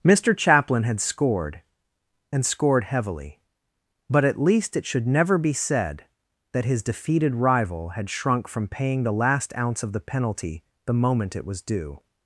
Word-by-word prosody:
Mister 200 +6 +6
Chaplin 145 - +5
had 115 -2 -2
scored, 95 - -1 0.7
and 140 -2 0
scored 130 -3 +2
heavily; 95 - -5 0.7
but 145 -1 +4
at 140 - +1
least 200 +7 +3
it - - -1
should 130 -4 -2
never 165 +9 +4
be 160 -3 0
said 115 - -2 0.5
that 125 -1 -1
his 125 -2 0
defeated 155 +5 -1
rival 115 -10 +1
had 100 +3 -8
shrunk 125 +1 -1
from 110 -2 -5
paying 130 +4 -2
the 115 -3 -1
last 130 +5 +1
ounce 120 -1 -3
of 105 -4 -6
the 110 - -3
penalty 100 - -5 0.2
the - - 0
moment 120 -5 0
it - - -8
was 95 -2 -8
due. 80 -10 -6
120 Hz, 165 wpm, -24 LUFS, 100-140 Hz, 0.7 s, Mister